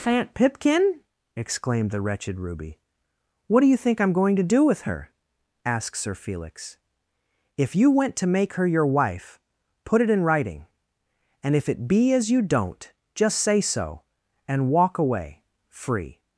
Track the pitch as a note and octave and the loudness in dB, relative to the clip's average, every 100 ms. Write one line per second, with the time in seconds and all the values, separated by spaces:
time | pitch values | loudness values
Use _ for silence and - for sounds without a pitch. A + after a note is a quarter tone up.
0 | A#3 A#3+ - - C4 - D4 D#4+ G4 D#4+ | 0 -2 -2 0 0 2 0 4 2 0
1 | _ _ _ - A2+ - - A#2 G#2+ G2+ | _ _ _ -10 -8 -6 -2 0 0 -2
2 | G2+ G2+ - F#2 F2+ E2 D#2 - _ _ | -4 -4 -8 -8 -8 -8 -12 -16 _ _
3 | _ _ _ _ _ A3+ C#4 C4 A#3+ A3 | _ _ _ _ _ 4 4 4 0 0
4 | G3 F3 G3 G3 F3 A#3+ D4+ G#3 - D#2+ | 0 2 2 0 2 4 4 0 -4 -8
5 | D2 _ _ _ _ _ B2 A#2 - - | -10 _ _ _ _ _ -4 -4 -6 -8
6 | G#2+ F#2+ - F2+ D#2+ - - - _ _ | -8 -8 -8 -10 -10 -14 -20 -20 _ _
7 | _ _ _ _ _ - C3+ F3 C#4 C4+ | _ _ _ _ _ -4 -2 2 4 4
8 | C4+ - F#3 F#3 G3 - F3+ E3 C#3+ C#3 | 0 -2 0 0 0 -2 0 2 2 2
9 | A#2+ F2 - - _ _ _ _ - A3 | 0 -4 -14 -20 _ _ _ _ 0 2
10 | A3+ G#3 E3 D#3 G#2+ D2+ D2+ _ _ _ | 2 2 2 0 -2 -10 -18 _ _ _
11 | _ _ _ _ C#3 D3 C#3 B2+ A#2+ G3+ | _ _ _ _ 0 0 0 -6 0 2
12 | B3 C4 G#3+ B3+ F#3+ C#3 F#2 - - _ | 4 2 2 0 2 0 0 -8 -20 _
13 | _ - G#3+ - G#3+ G#3 - - D#2+ D#2+ | _ -2 0 0 0 0 0 -4 -6 -10
14 | _ _ _ _ - C#3 C3 D#3+ F#3+ F3+ | _ _ _ _ -6 -2 2 2 2 0
15 | C#3+ A2 D#2 D2+ _ _ _ - - A2+ | -2 -2 -6 -16 _ _ _ -12 -4 -4
16 | D2 - _ | -4 -14 _